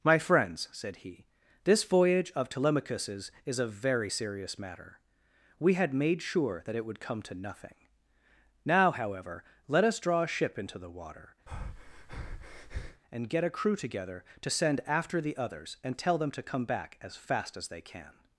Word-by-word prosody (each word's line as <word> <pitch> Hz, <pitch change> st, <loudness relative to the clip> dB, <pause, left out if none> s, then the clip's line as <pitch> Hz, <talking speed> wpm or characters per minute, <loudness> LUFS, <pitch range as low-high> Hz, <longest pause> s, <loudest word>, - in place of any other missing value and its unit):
"My 160 Hz, +1 st, +9 dB
friends," 160 Hz, -, +3 dB
said -, -, -9 dB
he, 90 Hz, -2 st, -16 dB, 0.4 s
"this 205 Hz, +4 st, +7 dB
voyage 185 Hz, -2 st, +5 dB
of 135 Hz, -7 st, -2 dB
Telemachus's 130 Hz, -8 st, -1 dB
is 135 Hz, -3 st, -3 dB
a 125 Hz, -, +1 dB
very 110 Hz, 0 st, 0 dB
serious 100 Hz, -3 st, -4 dB
matter; -, -, -13 dB, 0.6 s
we 185 Hz, +5 st, +6 dB
had 180 Hz, -7 st, +1 dB
made 160 Hz, +6 st, +2 dB
sure 180 Hz, -, -1 dB
that 110 Hz, -, -6 dB
it 115 Hz, -1 st, -3 dB
would 110 Hz, -2 st, -10 dB
come 115 Hz, -4 st, -5 dB
to -, -, -11 dB
nothing. 95 Hz, +2 st, -12 dB, 0.9 s
Now, 180 Hz, +3 st, +7 dB
however, 90 Hz, -, -7 dB, 0.2 s
let 150 Hz, -, +5 dB
us 225 Hz, 0 st, +4 dB
draw 170 Hz, -3 st, +2 dB
a 165 Hz, -, -2 dB
ship -, -, -1 dB
into 100 Hz, -3 st, -8 dB
the 90 Hz, -1 st, -14 dB
water, 85 Hz, -1 st, -16 dB, 1.8 s
and 120 Hz, -1 st, -6 dB
get 165 Hz, +9 st, +1 dB
a 175 Hz, -, +2 dB
crew 210 Hz, +4 st, +1 dB
together 95 Hz, -, -7 dB, 0.2 s
to -, -, -5 dB
send 155 Hz, -4 st, +3 dB
after 165 Hz, +3 st, 0 dB
the 150 Hz, -1 st, -4 dB
others -, -, -7 dB
and 130 Hz, -1 st, -5 dB
tell 175 Hz, -2 st, +2 dB
them 155 Hz, -3 st, -2 dB
to -, -, -8 dB
come 135 Hz, -3 st, -3 dB
back -, -, -4 dB
as -, -, -12 dB
fast -, -, -3 dB
as -, -, -6 dB
they -, -, -12 dB
can." -, -, -16 dB
140 Hz, 175 wpm, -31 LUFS, 105-170 Hz, 1.8 s, My